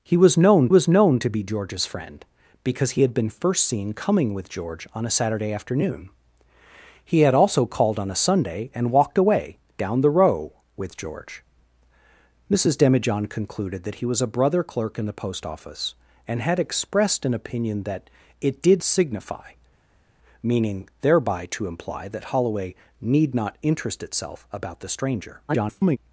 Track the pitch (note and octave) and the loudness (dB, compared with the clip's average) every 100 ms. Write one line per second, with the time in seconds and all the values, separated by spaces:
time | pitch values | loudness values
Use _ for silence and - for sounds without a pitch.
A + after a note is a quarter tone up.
0 | _ F3 F3+ - F#3 G3 B2 F#3 E3+ F#3 | _ 6 6 8 6 6 8 6 6 6
1 | G3+ B2 A#2 G#2+ G2 G#2+ F#2+ F#2 - G2 | 6 4 0 -2 -4 -6 -6 -6 -6 -8
2 | D#2+ D2 - _ _ _ B2+ B2 C3 - | -12 -18 -20 _ _ _ -6 -2 -2 2
3 | C3+ A#2 A2 - F3+ F#3 - A2 G2+ G#2+ | 2 2 -4 -2 -2 0 -2 -2 -6 -6
4 | - G3+ A#2+ G2 F2+ - E2+ D#2+ - A2 | 0 2 0 -4 -8 -10 -8 -10 -12 -8
5 | A2+ - A2+ A2 G#2+ G#2 - B2+ F#3+ D2+ | -4 -2 0 -2 -4 -6 -4 -2 -2 -4
6 | F#2+ _ _ _ _ _ _ - - _ | -14 _ _ _ _ _ _ -20 -20 _
7 | _ E3 D3 C3 G3+ - A#2+ - A2 G#2+ | _ 4 4 6 4 2 0 0 0 0
8 | G2 F#2 - G3 G2 F2 A#2+ A#2 A#2+ C3 | -4 -2 0 2 0 -6 -8 -4 2 2
9 | C#3+ - F#2+ F#3 D2 - _ - G2 A#2+ | 2 2 2 2 -2 -16 _ -6 -2 2
10 | D3 D#3+ F#3+ F2 D2+ _ _ - F#2+ - | 2 4 4 2 -6 _ _ -10 -10 -8
11 | D#2+ D#2 - - _ _ _ _ _ _ | -12 -12 -16 -20 _ _ _ _ _ _
12 | _ _ _ _ _ G3 E3+ C3+ C3+ C3 | _ _ _ _ _ 0 0 4 4 4
13 | A#2 G#2 G#2 - G#2 - G2 F#2+ G2 - | 2 -2 -4 -6 -8 -6 -8 -6 -8 -6
14 | B2 A#2+ A#2+ A#2+ C#3 F3 E3 - A2 - | -4 -2 -2 0 2 0 -2 -6 -6 -6
15 | G#2 - G2+ F#2 E2+ D#2 D#2+ D#2+ - - | -8 -6 -8 -8 -10 -12 -14 -10 -12 -12
16 | _ _ - A#2 B2 F3 C#3 - - G3 | _ _ -8 -4 -2 -2 -2 -6 -2 0
17 | G#3 - C3 A#2 - A#2+ A2+ G#2 G2 F#2+ | 0 0 -2 -4 -4 -4 -2 -4 -6 -8
18 | _ _ _ _ C#3 C3 F3 F#3 - - | _ _ _ _ -4 2 4 4 2 -2
19 | D#3+ G#2 - - - _ _ _ _ _ | -2 -4 -8 -12 -12 _ _ _ _ _
20 | _ _ _ _ A2+ A#2+ A2 G2 F#2 _ | _ _ _ _ 0 0 0 -4 -12 _
21 | C#3 E3 A2+ F2 F2 - G2 E2+ - D2+ | 2 4 2 -4 -8 -8 -8 -8 -10 -10
22 | F#2 G2+ - C3+ B2 G#2 F#2 - _ _ | -10 -12 -2 0 0 -2 -6 -10 _ _
23 | A2+ C#3+ D3+ B2+ G#2 _ D3+ D#3+ A2+ - | 0 2 2 -2 -4 _ -4 -2 -4 -8
24 | - - D2+ E2 _ G#2 F#2+ E2 F#2+ - | -10 -10 -10 -14 _ -10 -10 -12 -12 -6
25 | C3+ A#2 - - - D3 G#2+ - F#3+ C#3+ | -4 -4 -8 -18 -2 -2 -2 0 0 0
26 | _ | _